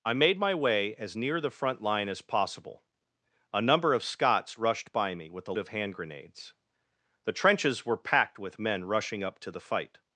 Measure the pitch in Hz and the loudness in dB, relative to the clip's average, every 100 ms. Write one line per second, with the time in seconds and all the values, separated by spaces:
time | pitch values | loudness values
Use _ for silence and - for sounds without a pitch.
0 | 113 123 160 190 202 180 131 107 101 107 | 0 4 4 4 0 2 2 2 0 -4
1 | 104 104 127 165 147 - 135 120 107 104 | -8 -4 -4 -2 -4 -2 -4 -2 -2 0
2 | 101 95 - 110 95 - - - _ _ | -2 -6 -2 0 0 -4 -14 -18 _ _
3 | _ _ _ _ _ 101 117 160 165 123 | _ _ _ _ _ 0 4 4 4 2
4 | - - 135 104 - - 113 113 - 117 | -2 2 4 4 0 -2 0 0 -4 -2
5 | 101 87 80 90 98 95 90 110 101 92 | -2 -4 -10 -12 -4 -4 -4 -6 -6 -8
6 | 80 73 82 - - _ _ _ _ _ | -12 -12 -18 -20 -20 _ _ _ _ _
7 | _ _ - - 185 202 147 117 120 110 | _ _ -6 4 4 6 2 0 -2 -4
8 | - 143 113 - 98 - 110 98 90 107 | 2 2 2 -4 -12 -4 -2 -2 0 -2
9 | - 107 95 - - 82 - 104 76 - | -2 -6 -6 -6 -12 -12 -4 -4 -4 -16
10 | _ | _